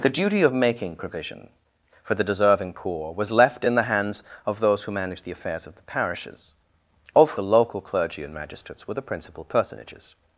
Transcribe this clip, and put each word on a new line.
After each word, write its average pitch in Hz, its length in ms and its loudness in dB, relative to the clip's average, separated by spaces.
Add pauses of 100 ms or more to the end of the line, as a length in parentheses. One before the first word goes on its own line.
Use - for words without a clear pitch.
The 135 80 4
duty 196 320 2
of 147 100 6
making 117 440 0
provision - 540 -12 (520)
for - 140 -2
the 104 80 -2
deserving 98 500 2
poor 82 400 -8
was 101 180 -4
left 120 320 6
in 120 120 2
the 120 120 2
hands 104 360 -2 (240)
of 107 120 -4
those 104 260 2
who 107 60 -6
managed 92 340 -6
the 90 60 -10
affairs 82 360 -8
of - 80 -20
the - 80 -20
parishes, - 720 -6 (600)
of 151 220 6
the 101 80 -4
local 107 400 2
clergy 82 420 -4
and 73 80 -12
magistrates 76 540 -14
were 107 80 -6
the - 80 -6
principal 82 420 -10
personages. - 720 -4 (220)